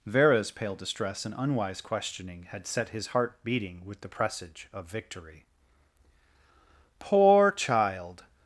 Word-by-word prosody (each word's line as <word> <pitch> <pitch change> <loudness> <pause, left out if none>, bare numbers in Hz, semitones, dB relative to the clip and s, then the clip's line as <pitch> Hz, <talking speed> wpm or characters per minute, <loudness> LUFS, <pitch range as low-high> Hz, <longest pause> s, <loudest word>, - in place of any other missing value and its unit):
Vera's 115 -2 +4
pale 105 -4 -7
distress 95 +2 -6
and 110 -1 -9
unwise 120 -8 -3
questioning 90 -1 -8
had 100 -2 -13
set 120 -2 -3
his 110 -3 -7
heart 120 0 -1
beating 100 -7 -5
with 100 +1 -15
the - - -14
presage 85 -3 -6
of 95 -3 -13
victory. 85 -7 -13 1.6
Poor 200 0 +7
child! 100 - -1
105 Hz, 130 wpm, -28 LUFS, 90-120 Hz, 1.6 s, Poor